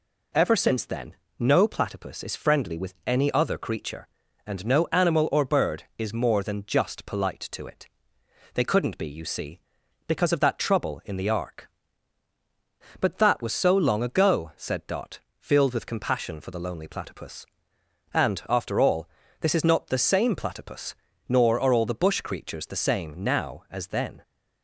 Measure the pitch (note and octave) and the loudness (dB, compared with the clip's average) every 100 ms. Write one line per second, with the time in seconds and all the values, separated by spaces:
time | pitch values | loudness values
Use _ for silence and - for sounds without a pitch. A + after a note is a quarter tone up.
0 | _ _ _ D3+ F3 A3 - B2+ - D#2 | _ _ _ 2 4 4 2 0 -4 -8
1 | B1 - _ _ B2 D3 G#3+ - A2 - | -8 -16 _ _ 4 6 4 2 -4 -4
2 | - - - - D#3 D3 F2 E2 F#2 _ | -12 -10 -8 -2 2 2 0 -4 -6 _
3 | - B2+ C#3+ C#3 C#3+ D#2+ - A2+ - - | -2 2 2 0 0 -2 -4 -6 -6 -12
4 | - _ _ _ - F#2+ G#2 C#3 F3 E3+ | -14 _ _ _ -8 -6 0 2 2 2
5 | F3+ D#3+ D#3 D3+ C3+ D3 F#2 D#2 - - | 2 2 2 0 2 2 0 -2 -10 -8
6 | A2 A2+ A#2+ G#2 G2 G2+ G2+ C3+ - - | -6 0 2 2 0 -6 0 -2 0 -8
7 | - G#2 F#2+ - - - C2 - - _ | -6 -2 -2 -4 -14 -10 -12 -14 -20 _
8 | _ _ _ _ - - B2 G3 C#3+ F2+ | _ _ _ _ -8 -4 2 2 0 -4
9 | D#2+ D2+ D#2+ - D2+ E2+ _ _ _ _ | -8 -8 -8 -8 -8 -12 _ _ _ _
10 | - D#3+ E3+ D#3+ D3 - - G3 D#2+ C#2+ | -6 -2 0 2 0 0 0 0 0 -8
11 | - F#2+ F#2+ G#2+ C#2+ - - _ _ _ | -6 -2 0 0 -4 -14 -20 _ _ _
12 | _ _ _ _ _ _ _ _ - - | _ _ _ _ _ _ _ _ -20 -2
13 | F#3+ - G#3+ - A2+ - F3+ G3 D3 G#2+ | -2 4 2 2 -2 0 2 4 4 2
14 | B2 - G3 A#2+ D#2+ - - F2+ - D#2 | 0 4 4 2 -2 -14 -6 -6 -4 -6
15 | - - _ _ - C#3+ C#3 A#2 - A2 | -6 -16 _ _ 2 4 4 0 -4 -6
16 | - C3 - D#2+ E2+ F2 F2+ E2+ D#2 G2 | -2 -4 -4 -8 -8 -6 -6 -6 -8 -10
17 | E2 - - - - _ _ _ _ _ | -10 -14 -14 -14 -20 _ _ _ _ _
18 | _ E3 C3 G2 - B2 - G#2 C3+ E2 | _ 0 0 0 0 -2 0 2 2 2
19 | E2 _ _ _ D#3 E3 D#3+ E3 _ B2+ | -6 _ _ _ -2 2 2 2 _ -2
20 | - F#3+ A#3+ F#3 F#2 - - - - - | 2 2 2 0 -4 -8 -14 -12 -14 -16
21 | _ _ - B2 A#2 A2+ C3 A#2+ A2 A2+ | _ _ 0 4 4 4 4 2 2 2
22 | F#3+ - - - - D#2+ - F#2+ - A2 | 0 0 -6 -8 -6 -10 -8 -4 -2 -2
23 | D#2 D#2 G#2 C#3 C#2+ - _ G2 F2 A2 | -4 -4 -2 -2 -4 -10 _ -10 -6 -4
24 | C3 - _ _ _ _ | -4 -8 _ _ _ _